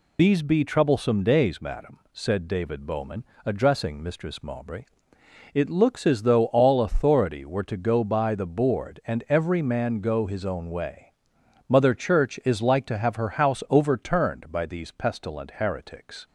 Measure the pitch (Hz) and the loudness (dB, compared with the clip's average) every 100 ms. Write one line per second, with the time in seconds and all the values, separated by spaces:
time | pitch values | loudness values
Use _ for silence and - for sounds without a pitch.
0 | _ - 180 190 147 156 135 156 147 135 | _ 2 4 4 2 0 2 2 2 2
1 | - 104 95 151 110 - 73 120 - - | 2 0 4 4 2 -2 -10 -10 -14 -20
2 | _ - - 101 85 92 80 73 73 76 | _ -8 -2 -2 -2 -4 -4 -8 -6 -6
3 | 69 113 - _ - 101 131 135 90 73 | -6 -12 -12 _ -8 2 2 2 -4 -6
4 | 85 - 80 - 76 65 76 85 - _ | -10 -10 -12 -10 -12 -12 -12 -14 -14 _
5 | _ _ _ - - 143 147 170 240 - | _ _ _ -20 -4 -2 0 2 0 2
6 | 170 120 120 117 113 120 127 135 110 - | 0 2 4 4 4 4 4 4 2 2
7 | 143 147 98 73 69 92 95 101 101 117 | 4 4 2 -4 -6 -6 -6 -4 0 2
8 | 107 107 110 101 90 85 131 92 64 - | 2 0 0 -2 -4 0 0 0 -4 -12
9 | - 113 - 147 160 180 139 120 120 113 | -6 -6 0 0 2 -2 0 0 -2 -2
10 | 107 113 101 98 95 90 85 85 78 - | 0 0 -2 -4 -4 -6 -6 -6 -6 -10
11 | - _ _ _ _ _ _ 131 135 117 | -20 _ _ _ _ _ _ 4 4 0
12 | - 175 131 - 131 107 120 135 - 110 | 0 2 2 -2 -2 0 2 0 0 -4
13 | 117 110 110 - 143 135 - 139 147 127 | -2 -2 -6 0 0 0 2 2 4 -2
14 | - 175 123 65 78 85 82 85 80 - | -2 0 0 -4 -8 -6 -4 -8 -12 -4
15 | 117 - 90 76 71 - 107 69 - 67 | -4 -4 -10 -10 -12 -4 -4 -4 -10 -20
16 | - - - | -18 -20 -18